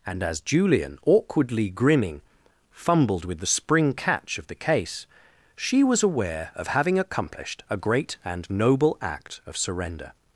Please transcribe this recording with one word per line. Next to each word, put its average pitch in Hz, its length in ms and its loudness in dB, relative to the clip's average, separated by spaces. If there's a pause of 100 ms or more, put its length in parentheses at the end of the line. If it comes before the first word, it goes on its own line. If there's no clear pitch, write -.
And 92 180 -4
as 82 180 -4
Julian, 131 640 2
awkwardly 123 640 2
grinning, 98 520 2 (500)
fumbled 107 540 2
with 90 140 -6
the - 140 -2
spring 156 400 0
catch - 440 -4
of - 100 -14
the - 80 -12
case, - 500 -2 (500)
she - 280 2
was 254 180 4
aware 92 540 -2
of 87 120 -8
having 170 300 2
accomplished - 720 -6
a 107 80 -2
great 120 480 -2
and 87 240 -8
noble 131 500 2
act - 460 -10
of - 100 -14
surrender. 85 580 -6 (220)